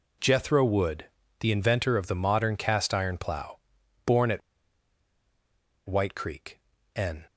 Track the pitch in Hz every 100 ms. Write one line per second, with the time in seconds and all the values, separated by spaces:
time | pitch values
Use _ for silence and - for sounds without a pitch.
0 | _ _ - 131 - 147 127 104 85 78
1 | - _ _ _ 113 104 104 120 131 113
2 | 90 92 95 110 110 107 - 107 - 98
3 | 92 92 - 76 - - _ _ _ _
4 | - 120 120 101 _ _ _ _ _ _
5 | _ _ _ _ _ _ _ _ - 95
6 | 98 - - 76 - - _ _ _ -
7 | 92 78 80